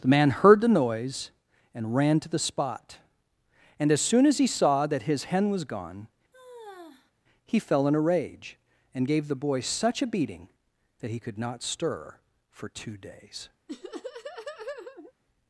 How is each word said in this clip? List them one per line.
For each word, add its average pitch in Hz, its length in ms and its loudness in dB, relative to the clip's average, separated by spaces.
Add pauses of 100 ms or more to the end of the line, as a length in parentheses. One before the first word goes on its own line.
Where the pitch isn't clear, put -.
The 127 60 0
man 143 240 6
heard 208 300 8
the 240 60 2
noise, 131 600 0 (460)
and 113 200 -4
ran 147 260 4
to - 80 -14
the 160 100 -2
spot, - 580 -6 (800)
and 151 120 4
as 147 100 4
soon 254 240 6
as 294 140 4
he 277 80 4
saw 143 400 2
that 143 160 -2
his 147 220 -2
hen 202 260 0
was 190 120 -4
gone, 101 440 -10 (1400)
he 226 120 -2
fell 139 300 0
in 147 80 2
a 156 40 0
rage, 151 580 -4 (360)
and 127 140 -2
gave 151 220 -2
the 143 80 -2
boy 135 240 -2
such - 420 -2
a 277 40 0
beating 113 420 -4 (500)
that 120 120 -10
he 113 100 -8
could 107 180 -12
not 120 240 -8
stir 101 540 -6 (340)
for - 180 -14
two - 300 -14
days. - 500 -18 (2000)